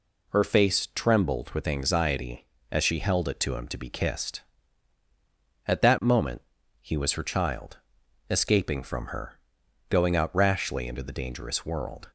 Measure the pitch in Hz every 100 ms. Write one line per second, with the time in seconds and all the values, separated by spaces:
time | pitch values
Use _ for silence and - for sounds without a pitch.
0 | _ _ _ 101 101 107 101 - - -
1 | 117 113 80 62 58 80 80 71 67 85
2 | 78 67 62 58 _ _ _ 78 - 82
3 | 101 92 76 - - 60 60 - 64 -
4 | 85 55 - - _ _ _ _ _ _
5 | _ _ _ _ _ _ - 92 117 127
6 | 117 123 69 60 _ _ _ _ - 78
7 | 71 - 76 95 85 58 - - _ _
8 | _ _ _ 98 - 104 - 69 64 62
9 | - 55 50 - _ _ _ _ _ 92
10 | 87 87 80 92 98 95 - 67 62 62
11 | 65 64 64 60 58 - - 80 53 -
12 | -